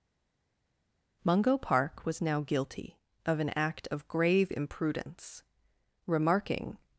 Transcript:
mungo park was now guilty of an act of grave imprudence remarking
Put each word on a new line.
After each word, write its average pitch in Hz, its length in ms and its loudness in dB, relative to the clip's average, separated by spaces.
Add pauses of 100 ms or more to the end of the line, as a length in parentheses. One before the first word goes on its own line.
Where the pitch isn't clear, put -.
(1200)
mungo 214 360 4
park - 480 -2
was 160 160 -4
now 151 180 0
guilty - 580 -4 (280)
of 156 140 0
an 147 100 0
act 151 400 -4
of 147 180 -6
grave 180 480 4
imprudence - 840 -6 (640)
remarking 165 720 0 (200)